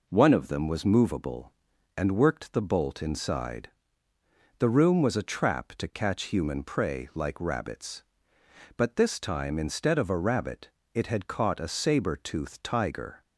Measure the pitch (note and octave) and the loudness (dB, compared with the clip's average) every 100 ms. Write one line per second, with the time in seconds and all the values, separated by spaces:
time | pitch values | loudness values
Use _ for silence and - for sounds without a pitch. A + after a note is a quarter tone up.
0 | _ F#2+ D3+ G#2+ C2+ D2 D#2 E2 G2+ A2+ | _ 6 6 6 2 -4 -2 0 4 4
1 | A2 C#2 C2+ A#1+ B1 _ _ _ _ - | 4 0 -8 -10 -14 _ _ _ _ -2
2 | G2 G2 D3 - - B2 F#2+ F#2 C#2 - | 0 4 2 2 -6 -4 0 0 0 -4
3 | D#2 D2+ - C#2+ A#1+ A#1 - _ _ _ | -4 -4 -2 -4 -4 -10 -14 _ _ _
4 | _ _ _ _ _ _ A#2+ B2+ E3+ F3+ | _ _ _ _ _ _ 2 6 6 6
5 | C3+ G#2 - - C3 C#2 - - - - | 2 0 -4 -2 0 0 -8 -10 -10 -2
6 | G#2 F#2 - G2 D2+ C#2+ C#2 - F#2+ C2+ | -2 -2 -2 0 0 -2 -4 -2 -2 -4
7 | C2 D#2 D2+ - E2 B1+ A1+ G#1+ - - | -8 -4 -4 -4 -4 -4 -6 -12 -14 -16
8 | _ _ _ _ _ - - - A#2+ - | _ _ _ _ _ -20 -20 -2 0 2
9 | A3+ - - D2+ C#2+ D#2 D2+ - D3 D#3+ | 2 0 -4 -2 -2 -2 -2 -2 0 0
10 | F#2 F2+ F#2+ A#2+ C2 - - _ _ A#2 | 0 0 0 0 -4 -10 -16 _ _ -4
11 | - A2 - - G#2+ E2 E2 - D#3+ D3 | -2 -4 -4 -2 0 0 -4 -2 0 0
12 | F#2 D2 - D#2+ C#2 - - A#2+ F#2 - | 0 -4 -4 -6 -6 -10 -4 -2 -2 -4
13 | A1 - _ | -12 -14 _